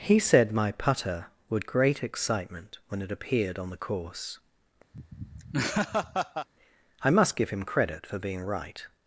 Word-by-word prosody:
He 205 +1 +7
said 120 - +7
my 110 -1 +1
putter 95 -8 -1 0.2
would 110 -3 -1
great 135 +1 +3
excitement 100 -5 -3
when 100 -1 -5
it 95 - -8
appeared 100 -3 -1
on 90 -1 -7
the 90 - -13
course. 85 -5 -6 2.6
I - - +3
must - - +6
give - - 0
him 100 -1 -5
credit - - 0
for - - -6
being 95 -2 -6
right. 95 -1 -6
100 Hz, 140 wpm, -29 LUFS, 90-115 Hz, 2.6 s, He